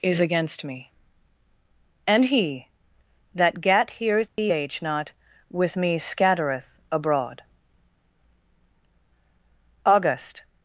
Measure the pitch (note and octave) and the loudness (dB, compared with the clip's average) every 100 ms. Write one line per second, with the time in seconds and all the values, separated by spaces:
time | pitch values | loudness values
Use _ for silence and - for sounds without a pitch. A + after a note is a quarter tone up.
0 | F#3 F3 E3+ E3 D#3+ - D3 C3 - _ | 2 2 2 0 0 -2 -2 -16 -20 _
1 | _ _ _ _ _ _ _ _ _ _ | _ _ _ _ _ _ _ _ _ _
2 | - G#3+ B3+ C4+ E3 C3 - _ _ _ | 0 2 2 0 -2 -6 -16 _ _ _
3 | _ _ _ F3 E3+ - F#3+ G3 - - | _ _ _ 0 0 2 2 2 2 -4
4 | A3+ G#3 A3 - G#3+ D#3+ C#3+ - D#3+ D3+ | -2 -2 -2 -4 -2 -2 -4 -8 -4 -4
5 | D3+ _ _ _ _ F3 F3+ F#3 F3+ E3 | -6 _ _ _ _ -2 -2 0 -2 0
6 | - - F#3+ F3 D3 C3 - - _ D#3 | -2 2 2 2 -2 -4 -10 -20 _ -4
7 | D3+ C#3+ A#2+ - _ _ _ _ _ _ | 0 0 -2 -12 _ _ _ _ _ _
8 | _ _ _ _ _ _ _ _ _ _ | _ _ _ _ _ _ _ _ _ _
9 | _ _ _ _ _ _ _ _ - G3+ | _ _ _ _ _ _ _ _ 4 4
10 | F3 B2+ - - _ _ | 2 -2 -6 -10 _ _